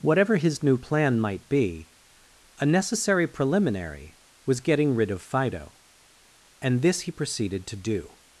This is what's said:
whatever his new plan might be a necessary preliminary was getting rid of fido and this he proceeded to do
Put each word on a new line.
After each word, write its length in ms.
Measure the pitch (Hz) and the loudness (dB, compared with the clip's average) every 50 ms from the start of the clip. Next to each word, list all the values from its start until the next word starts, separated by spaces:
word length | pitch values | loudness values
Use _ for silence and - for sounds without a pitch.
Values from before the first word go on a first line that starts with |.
whatever 360 | - 147 160 185 202 196 226 | 2 4 4 4 4 4 2
his 260 | 175 143 165 147 - 151 | 2 2 0 0 2 2
new 160 | 143 131 123 | 2 2 2
plan 400 | - - 151 151 151 139 123 113 | 0 -2 0 2 2 2 2 2
might 280 | 110 104 98 90 - | 0 -2 -4 -6 -4
be 420 | _ 139 143 120 92 82 80 80 _ _ _ _ _ _ _ - _ _ _ _ - _ - | _ 0 0 0 0 -2 -8 -14 _ _ _ _ _ _ _ -20 _ _ _ _ -20 _ -2
a 60 | 139 | 0
necessary 640 | 147 160 185 190 - 233 - - 208 196 180 170 | 2 2 2 0 -2 -4 -4 0 0 2 2 0
preliminary 880 | 151 - - 139 135 160 208 202 143 101 95 87 80 73 71 71 80 - _ _ _ _ _ _ | -2 -2 -2 0 2 2 2 2 0 -2 -4 -6 -10 -12 -14 -16 -20 -20 _ _ _ _ _ _
was 120 | - 131 123 | -2 -2 0
getting 360 | - 165 151 143 151 143 127 | 2 0 2 2 2 2 2
rid 160 | 113 110 98 | 2 0 0
of 100 | 101 87 | -2 -8
fido 520 | - - - 131 135 120 92 82 73 78 - _ _ _ _ _ _ _ _ _ _ _ _ _ _ _ _ _ | -8 -4 -2 -2 -2 -2 -4 -8 -12 -16 -20 _ _ _ _ _ _ _ _ _ _ _ _ _ _ _ _ _
and 220 | - 131 123 123 | -2 0 0 2
this 200 | 135 175 180 - | 2 2 0 0
he 100 | - 170 | -6 -10
proceeded 560 | - - 151 - - - 110 95 95 95 92 | -8 -8 -8 -6 -4 -4 -4 -4 -4 -6 -8
to 80 | - - | -10 -14
do 360 | 98 92 113 110 92 - - - _ _ _ _ _ | -8 -4 -4 -4 -4 -6 -10 -20 _ _ _ _ _